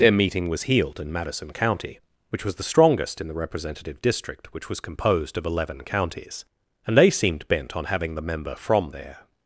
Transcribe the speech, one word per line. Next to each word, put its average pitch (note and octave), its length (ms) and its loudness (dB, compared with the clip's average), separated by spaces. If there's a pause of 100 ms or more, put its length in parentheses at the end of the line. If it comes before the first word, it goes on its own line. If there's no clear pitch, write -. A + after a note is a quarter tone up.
Their A#2 100 8
meeting F#2+ 380 2
was D#2+ 140 -2
healed G2 360 2
in D2+ 120 -6
Madison D#2+ 400 -6
county, - 480 -2 (300)
which - 160 -6
was G2 100 -2
the - 80 -8
strongest D#3+ 560 4
in E2 80 -6
the D#2 60 -10
representative D#2 680 -6
district, - 520 -2
which - 160 -12
was G2 100 -6
composed F2 580 0
of E2 80 -6
eleven D#2+ 360 -4
counties, - 640 -4 (420)
and A2+ 100 4
they F3 140 8
seemed E2 380 -2
bent D2 260 -2
on D#2+ 100 -4
having E2 300 -4
the D#2 60 -6
member D#2 340 -6
from G2 360 0
there. C#2 380 -16 (180)